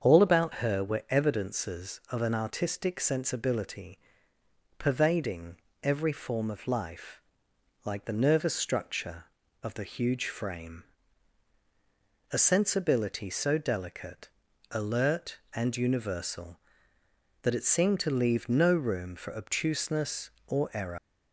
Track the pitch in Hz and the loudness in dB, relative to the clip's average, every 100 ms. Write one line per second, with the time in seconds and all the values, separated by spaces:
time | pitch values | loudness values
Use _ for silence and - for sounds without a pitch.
0 | 123 160 196 165 165 - 120 98 98 107 | 10 10 10 6 4 -2 0 0 0 -2
1 | - 135 147 113 98 - - 87 92 - | 2 2 2 0 -4 -6 -6 -6 -8 -14
2 | - 120 113 113 110 - 170 - 185 180 | -8 -2 0 0 -2 -2 -4 -2 -4 -2
3 | - 131 127 123 131 117 95 110 87 - | -2 -2 -2 -2 0 0 -2 -10 -14 -18
4 | _ _ _ _ _ _ _ _ 147 131 | _ _ _ _ _ _ _ _ 0 4
5 | 156 175 131 87 85 87 _ _ 139 143 | 4 4 0 -6 -10 -14 _ _ -2 0
6 | 160 143 - 113 110 104 - 123 85 85 | 0 -2 -4 -2 -2 -4 -2 -2 -2 -10
7 | - - _ _ _ _ _ _ 107 101 | -16 -20 _ _ _ _ _ _ -6 -4
8 | - 107 139 156 165 - - 117 - - | -4 0 4 4 2 -4 -2 -2 -2 -8
9 | - 82 - _ _ _ 113 - 98 - | -8 -12 -16 _ _ _ -10 -8 -10 -2
10 | 120 127 - - 104 85 82 82 - _ | -2 -2 -6 -6 -8 -8 -12 -16 -20 _
11 | _ _ _ _ _ _ _ _ _ _ | _ _ _ _ _ _ _ _ _ _
12 | _ _ _ 120 - 185 208 196 170 123 | _ _ _ 0 2 2 2 0 2 2
13 | 104 - 98 - 143 156 147 104 90 - | 0 -6 -8 -4 0 0 0 -2 -4 -10
14 | 85 - - _ _ _ _ 113 104 117 | -14 -14 -20 _ _ _ _ -4 0 2
15 | 139 170 - - _ - 120 117 123 127 | 2 0 -4 -16 _ -2 -2 0 0 0
16 | 107 87 - - 85 85 _ _ _ _ | -2 -4 -6 -8 -12 -14 _ _ _ _
17 | _ _ _ _ 123 117 - - 185 196 | _ _ _ _ 0 0 0 2 4 2
18 | 156 131 120 117 - 123 175 175 123 92 | 0 2 4 2 2 4 6 4 2 -2
19 | 90 90 - 110 - - 160 151 - 156 | -4 -8 -8 -8 -4 -2 0 -2 -2 -2
20 | 147 - - _ - 139 143 107 92 87 | -2 -6 -12 _ -4 -2 0 -4 -6 -8
21 | _ _ _ | _ _ _